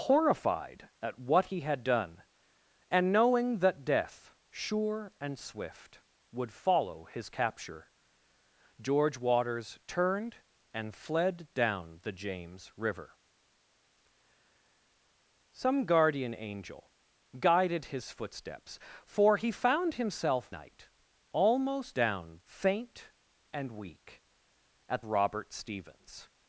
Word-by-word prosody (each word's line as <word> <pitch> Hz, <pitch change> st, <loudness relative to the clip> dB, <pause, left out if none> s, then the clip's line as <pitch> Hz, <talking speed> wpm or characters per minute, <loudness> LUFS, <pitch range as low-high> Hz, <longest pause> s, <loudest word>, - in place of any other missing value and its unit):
Horrified 300 Hz, +3 st, +3 dB
at -, -, -6 dB
what 155 Hz, +9 st, +4 dB
he 185 Hz, -, -2 dB
had 145 Hz, -5 st, -2 dB
done, 110 Hz, -10 st, 0 dB, 0.7 s
and 180 Hz, +1 st, +4 dB
knowing 240 Hz, +2 st, +5 dB
that 180 Hz, -7 st, +3 dB
death, -, -, -1 dB, 0.2 s
sure 215 Hz, -1 st, -3 dB
and 140 Hz, -1 st, -6 dB
swift, -, -, -11 dB, 0.3 s
would 120 Hz, -2 st, -6 dB
follow 175 Hz, -, +1 dB
his -, -, -10 dB
capture, -, -, -4 dB, 0.9 s
George 145 Hz, +1 st, +2 dB
Waters 120 Hz, -2 st, 0 dB
turned 195 Hz, +6 st, 0 dB, 0.4 s
and 110 Hz, -2 st, -6 dB
fled 170 Hz, 0 st, -1 dB
down 95 Hz, -10 st, 0 dB
the 110 Hz, -, -5 dB
James 90 Hz, -2 st, -9 dB
River. -, -, -5 dB, 2.3 s
Some 260 Hz, +1 st, +1 dB
guardian 155 Hz, -, +4 dB
angel 105 Hz, -3 st, -11 dB, 0.5 s
guided 170 Hz, -2 st, +4 dB
his 130 Hz, -3 st, -6 dB
footsteps, -, -, -11 dB, 0.3 s
for 210 Hz, 0 st, +6 dB
he 230 Hz, +3 st, -1 dB
found 300 Hz, +9 st, +2 dB
himself 190 Hz, -, -1 dB
night, -, -, -16 dB, 0.4 s
almost 265 Hz, -, +2 dB
down, 95 Hz, -9 st, 0 dB
faint 205 Hz, +5 st, -3 dB, 0.4 s
and 140 Hz, -4 st, -5 dB
weak, 100 Hz, -7 st, -15 dB, 0.7 s
at -, -, -3 dB
Robert 105 Hz, 0 st, 0 dB
Stevens. 100 Hz, -5 st, -11 dB
145 Hz, 100 wpm, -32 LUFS, -, 2.3 s, for